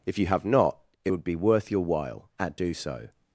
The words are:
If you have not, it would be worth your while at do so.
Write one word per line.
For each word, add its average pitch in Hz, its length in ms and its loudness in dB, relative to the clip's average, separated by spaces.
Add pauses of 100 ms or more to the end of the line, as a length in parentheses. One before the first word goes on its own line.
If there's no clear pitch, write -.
If 90 120 -4
you 98 100 2
have 90 180 0
not, 104 340 4 (260)
it 95 60 0
would 90 160 -2
be 85 100 -2
worth 104 360 2
your 95 140 0
while 73 440 -4 (100)
at 85 200 -4
do 87 180 -2
so. 60 340 -10 (260)